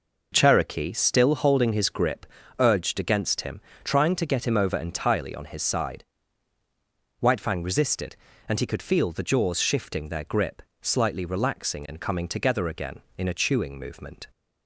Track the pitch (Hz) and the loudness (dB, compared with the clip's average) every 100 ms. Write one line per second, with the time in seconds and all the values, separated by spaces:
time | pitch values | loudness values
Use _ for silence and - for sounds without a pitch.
0 | _ _ _ - 143 113 82 - 76 104 | _ _ _ 4 6 6 4 -2 -4 -2
1 | - 127 127 147 147 139 120 107 101 - | 2 4 4 4 4 4 4 2 -2 0
2 | 82 - - - - - 127 101 - - | 0 -2 -12 -20 -20 2 4 4 0 -4
3 | 87 104 90 - 69 69 - - - 139 | 0 0 0 -4 -4 -12 -16 -14 0 2
4 | 156 185 156 127 - 110 98 85 85 - | 2 0 0 0 2 2 2 0 -4 -2
5 | 123 98 69 78 76 78 - 85 71 67 | 0 0 -2 -8 -10 -6 -4 -2 -4 -8
6 | - _ _ _ _ _ _ _ _ _ | -18 _ _ _ _ _ _ _ _ _
7 | _ _ 120 127 - 92 85 92 147 - | _ _ 0 2 -2 -2 0 0 0 -4
8 | 67 - - - - 107 120 98 - 185 | -8 -12 -20 -20 -4 -2 0 -4 0 0
9 | 98 82 87 131 98 87 - - - - | 2 -2 0 2 2 0 0 -2 -2 -8
10 | 76 82 76 107 90 - - _ - 127 | -4 -6 -2 0 0 -4 -20 _ -4 0
11 | 113 82 85 92 127 - - 76 71 78 | 0 0 -2 0 0 -2 -6 -6 -8 -8
12 | - 90 85 110 131 117 87 80 69 - | -4 -2 -2 -2 0 0 -2 -4 -8 -8
13 | _ - 92 85 - 135 76 67 65 - | _ -4 -4 -2 0 0 -2 -6 -10 -10
14 | 71 73 - _ _ _ | -14 -14 -18 _ _ _